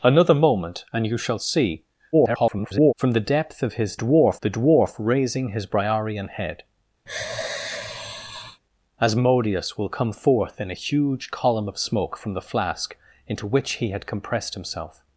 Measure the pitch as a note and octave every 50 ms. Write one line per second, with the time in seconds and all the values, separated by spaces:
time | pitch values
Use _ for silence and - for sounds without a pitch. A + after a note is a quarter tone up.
0 | - B2 C3+ D#3+ F3+ - D#3+ C#3+ D#3 D3+ A#2+ G2 E2 F2 F2 - - _ - A#2
1 | A2+ G#2+ A#2 A#2 - - A#2 G2+ - - - E3+ C3 F#2 D#2+ D2 _ _ _ _
2 | _ _ - D#3+ B2+ A2 A#2+ - A#2 A2+ - G2 G#2+ - - - D#3 D3 A#2+ -
3 | - C3 A#2 A2+ G#2 - C#3 D3+ D#3 - - - C3+ A2+ - - A2 F#2+ - -
4 | A2+ A#2 D3 D#3+ C#3 G#2 F2+ - - G#2+ F#2+ A2 A#2+ D3+ D#3+ C3 G#2 - - -
5 | G#2+ A2+ B2 C#3 C3 A#2+ - C3+ C3 A2+ G2 A2 G2 - - G#2 G2 G#2+ A2 A2
6 | A2 A2 G#2+ G#2 G2 - - - G2 D#2 D#2 - - _ _ _ _ _ _ _
7 | _ - - - - - - - - - - - - - - - - - - -
8 | - - - - - - - - - - - _ _ _ _ _ _ _ _ _
9 | A#2+ A#2 G#2+ A#2+ B2 B2+ B2+ B2 A#2 G#2+ G2 F2 - - - - G#2 F#2+ - -
10 | B2 A2+ G2+ - - C#3 C3 A2+ F#2+ - - - G#2+ F#2 F2+ - - - C#3+ D3
11 | D3 C#3+ C3+ B2 - - - - - B2+ A#2 A2 G#2 G2+ - - - - A#2+ G#2+
12 | F2 - - - - G#2+ G2 F2+ - - - A2+ G2 F2 D#2+ - - - - _
13 | _ _ _ _ _ - G#2+ - - G#2 A#2 C3+ C3 - - - C3 G#2 F#2+ G2+
14 | - - A#2 G2+ - - B2 A2+ - - - G2 E2+ - - E2+ D#2+ D2+ _ _
15 | _ _ _